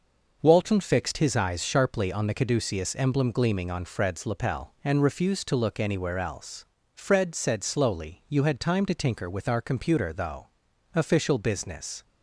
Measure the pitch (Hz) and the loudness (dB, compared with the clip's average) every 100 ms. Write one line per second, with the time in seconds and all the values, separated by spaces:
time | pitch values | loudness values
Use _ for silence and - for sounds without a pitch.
0 | _ _ _ _ 147 170 - 214 - 131 | _ _ _ _ 6 6 6 0 4 0
1 | - - 147 120 92 87 - 143 131 - | 0 0 0 2 0 -2 0 0 0 0
2 | 95 92 107 104 117 113 - 98 90 - | -2 0 -2 -2 0 0 0 -4 -4 -2
3 | 131 135 127 110 120 98 87 90 87 - | 0 2 0 2 2 0 -2 -6 -6 -2
4 | 98 87 117 101 113 73 - _ 143 143 | -2 -2 -6 -2 -2 -4 -8 _ 0 2
5 | 143 - 180 196 - 135 110 - 104 98 | 2 2 -2 -2 -2 0 0 0 -2 -2
6 | 90 90 87 65 - - - _ _ - | -2 -2 -4 -8 -14 -16 -18 _ _ -20
7 | - 196 185 160 - 107 - 143 131 85 | 2 2 2 -2 -2 -2 -2 0 0 0
8 | 78 85 _ 143 147 135 170 185 196 175 | -8 -14 _ 0 2 0 0 0 0 0
9 | 139 110 87 98 - 117 - 135 - 160 | -2 -2 -4 -4 -2 -2 -2 -4 2 0
10 | 87 78 82 69 - _ _ _ _ 165 | 0 -4 -6 -6 -16 _ _ _ _ -2
11 | - 165 - 135 113 98 - 76 - - | 2 2 4 0 0 -2 -6 -10 -12 -14
12 | _ _ | _ _